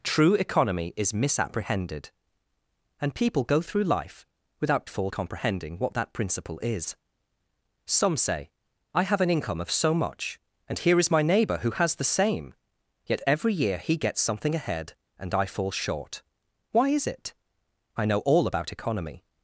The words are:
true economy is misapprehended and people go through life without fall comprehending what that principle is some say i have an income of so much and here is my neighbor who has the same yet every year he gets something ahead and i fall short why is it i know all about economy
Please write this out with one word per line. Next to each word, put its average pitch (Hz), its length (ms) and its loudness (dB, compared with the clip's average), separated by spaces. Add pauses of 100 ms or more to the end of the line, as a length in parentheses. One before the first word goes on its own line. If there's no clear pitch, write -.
true 160 300 4
economy 98 640 0
is 104 160 -2
misapprehended 101 960 -2 (920)
and 143 140 -2
people 233 300 0
go 147 180 2
through 202 220 -2
life 92 420 -2 (340)
without 147 260 0
fall 95 260 -4
comprehending 90 680 -4
what 113 160 -2
that - 200 -4
principle 90 460 -4
is 107 360 -4 (880)
some 185 300 2
say 80 340 -4 (440)
i 170 80 2
have 185 180 0
an 175 120 4
income 107 280 0
of 87 120 -4
so 160 220 2
much - 460 -4 (280)
and - 100 -4
here 175 220 6
is 170 120 2
my 156 120 4
neighbor 165 340 2
who - 140 0
has 170 240 0
the - 160 -2
same 120 420 0 (540)
yet 113 180 0
every 160 280 2
year 107 240 2
he 160 180 0
gets - 260 -2
something 131 320 -2
ahead 82 400 -6 (240)
and 92 160 -4
i 98 120 2
fall 95 260 -4
short - 500 -6 (500)
why 262 180 4
is 285 180 0
it - 260 -8 (640)
i 110 80 0
know 104 140 2
all 147 260 4
about 85 260 -2
economy 90 520 -6 (200)